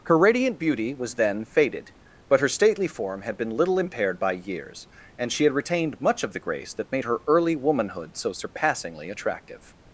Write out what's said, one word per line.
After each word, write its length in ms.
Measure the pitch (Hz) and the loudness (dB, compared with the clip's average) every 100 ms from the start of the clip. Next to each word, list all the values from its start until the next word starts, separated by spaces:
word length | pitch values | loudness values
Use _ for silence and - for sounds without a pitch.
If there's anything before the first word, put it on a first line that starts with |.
Her 120 | - 165 | 4 6
radiant 400 | 196 240 262 214 | 6 6 0 0
beauty 380 | 165 120 113 | 0 0 -2
was 200 | 139 120 | -4 -6
then 300 | - 107 104 | 0 0 0
faded, 460 | 110 - 139 82 - - - - - | 0 2 2 0 -12 -20 -20 -20 2
but 120 | 135 | 4
her 100 | 135 | 4
stately 380 | - 214 202 180 | 4 4 4 -4
form 340 | - 98 95 | -4 -6 -6
had 160 | 110 101 | -8 -4
been 140 | 113 | -4
little 260 | 113 180 185 | 0 2 2
impaired 420 | 175 120 98 90 | 0 -2 -2 0
by 120 | 95 | -2
years, 560 | 92 92 85 69 - - - - | -2 -6 -8 -10 -18 -20 -20 -20
and 160 | - 120 | -8 -6
she 120 | - | 2
had 100 | 147 | 2
retained 480 | 135 - 170 160 117 | 2 -2 -2 -2 0
much 220 | 165 240 | -2 -2
of 100 | 117 | -4
the 60 | 95 | -6
grace 340 | - 71 - | -6 -6 -6
that 180 | - 104 | -8 -4
made 140 | 135 | -4
her 160 | 120 117 - | -2 -2 2
early 280 | 165 170 156 | 2 2 0
womanhood 600 | 135 143 101 90 80 - | 0 0 -2 -6 -12 -6
so 160 | 113 | -6
surpassingly 760 | 92 - - 156 131 87 78 82 | -4 -10 -2 -2 0 -8 -12 -12
attractive. 680 | 104 107 82 - - - - - | -6 -6 -6 -12 -20 -20 -20 -20